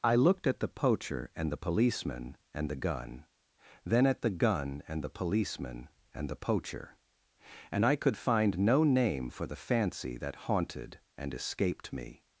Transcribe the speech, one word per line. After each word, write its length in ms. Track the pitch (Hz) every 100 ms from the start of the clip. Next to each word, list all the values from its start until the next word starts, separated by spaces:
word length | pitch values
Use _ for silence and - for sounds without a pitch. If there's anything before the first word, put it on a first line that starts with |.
I 120 | 120
looked 320 | 120 147 190 143
at 140 | -
the 60 | 95
poacher 600 | - 135 113 - 65 62
and 160 | - 80
the 100 | 71
policeman 720 | 87 87 123 - - 62 62 - _
and 160 | 73 76
the 40 |
gun; 500 | 69 87 65 60 62 - _ _ _ - -
then 220 | - 113 135
at 160 | 131
the 80 | 117
gun 500 | 87 113 87 69 71 -
and 160 | 80
the 80 | 71
policeman 760 | - 87 107 107 - 64 60 73 _ _
and 160 | - 73
the 80 |
poacher; 600 | 71 - 104 - - - _ _ _ _ _ - - -
and 140 | 101
I 100 | 117
could 220 | 143 139 110
find 400 | - 110 107 90
no 260 | 101 139
name 460 | 156 127 117 69 64
for 160 | -
the 160 | 73 -
fancy 560 | - 120 101 - 65 60
that 300 | 71 - -
haunted 520 | 101 85 67 57 - _ -
and 180 | 71
escaped 580 | 62 - - 95 - -
me. 300 | 65 58 - _ _